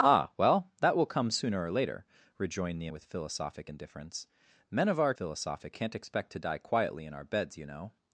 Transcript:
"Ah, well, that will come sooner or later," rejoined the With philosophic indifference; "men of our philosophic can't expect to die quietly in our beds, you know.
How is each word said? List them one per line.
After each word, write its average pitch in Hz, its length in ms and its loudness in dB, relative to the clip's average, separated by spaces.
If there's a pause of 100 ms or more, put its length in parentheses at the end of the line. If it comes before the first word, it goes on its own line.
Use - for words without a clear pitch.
"Ah, 135 320 6
well, 156 440 6
that 185 180 4
will 165 80 6
come 123 240 0
sooner 101 340 0
or 85 80 -2
later," 92 340 -2 (340)
rejoined 87 420 -2
the 82 80 -6
With 78 160 -12
philosophic 76 640 -6
indifference; 76 640 -12 (420)
"men 139 160 0
of 185 100 0
our 147 160 2
philosophic 78 640 -6
can't - 240 -4
expect - 340 -6
to - 80 -8
die 80 200 -4
quietly 80 460 -2
in 76 80 -12
our 73 120 -12
beds, 92 320 -2
you 78 80 -12
know. 76 260 -10 (240)